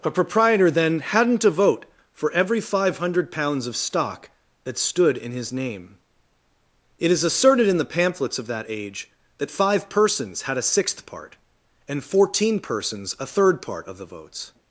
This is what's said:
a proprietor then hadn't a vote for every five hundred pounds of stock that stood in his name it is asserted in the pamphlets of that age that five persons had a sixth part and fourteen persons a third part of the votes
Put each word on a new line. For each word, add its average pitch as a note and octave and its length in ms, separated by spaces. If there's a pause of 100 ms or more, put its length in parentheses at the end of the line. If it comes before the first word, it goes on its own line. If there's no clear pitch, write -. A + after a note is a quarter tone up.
a D#3+ 60
proprietor F#3+ 600
then D#3+ 280
hadn't A3+ 460
a G3+ 60
vote D#3+ 340 (280)
for - 180
every F#3 280
five F#3+ 380
hundred F3 340
pounds D3 360
of A#2+ 80
stock - 560 (320)
that C3 140
stood - 380
in A#2+ 160
his B2 220
name G2+ 440 (1000)
it E3 140
is D#3 120
asserted A#3+ 440
in F#3 100
the D3+ 80
pamphlets E3+ 540
of A2+ 80
that A2+ 200
age G#2 440 (260)
that D3 140
five G3 380
persons C3 540
had C3 140
a B2+ 40
sixth - 440
part - 320 (500)
and C#3+ 160
fourteen G3 560
persons G2+ 600
a C3+ 60
third F#3 360
part F2 260
of F#2+ 100
the F#2+ 80
votes E2 480 (160)